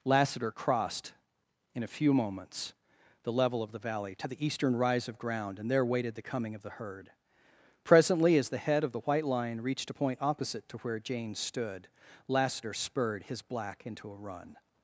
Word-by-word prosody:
Lassiter 135 -3 +4
crossed - - -1 0.6
in 120 - -3
a - - -6
few 150 +6 +3
moments 100 -8 -1 0.5
the 120 - -2
level 125 -1 +2
of 110 -1 -6
the 115 - -9
valley 105 -4 -5
to 150 - -6
the 145 +3 -5
eastern 140 -4 +2
rise 125 0 +2
of 120 -2 -10
ground 110 -4 -4
and 110 +2 -5
there 135 -1 +4
waited 120 -2 0
the - - -11
coming 115 -5 -4
of 105 - -15
the 105 - -10
herd. 95 -4 -11 0.7
Presently, 165 0 +8
as 130 -4 +2
the - - -3
head 150 0 +2
of 145 -5 -1
the 120 - -5
white 145 +4 +1
line 120 -4 -1
reached 130 +3 -3
a - - -6
point 135 -3 -1
opposite 140 -1 -2
to 120 - -11
where 115 -1 -4
Jane 115 -1 -5
stood, 105 -8 -4 0.4
Lassiter 130 -5 +1
spurred 110 -6 -2
his 120 -5 -7
black 110 -2 -7
into 105 -2 -10
a 100 - -13
run. 100 -4 -13
120 Hz, 195 wpm, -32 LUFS, 110-135 Hz, 0.7 s, Presently